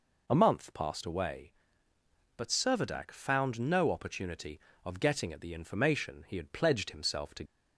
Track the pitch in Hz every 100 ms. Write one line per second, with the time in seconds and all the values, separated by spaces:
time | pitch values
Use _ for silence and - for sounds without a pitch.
0 | _ _ _ 127 214 - - - 76 -
1 | 90 85 87 65 - _ _ _ _ _
2 | _ _ _ - 113 - 254 247 123 67
3 | - - - 135 135 113 123 180 147 85
4 | 98 - 92 82 76 76 - _ 92 92
5 | 147 143 92 73 85 82 80 98 143 147
6 | - 69 - 92 80 - 165 123 - 76
7 | - 73 73 - 73 _ _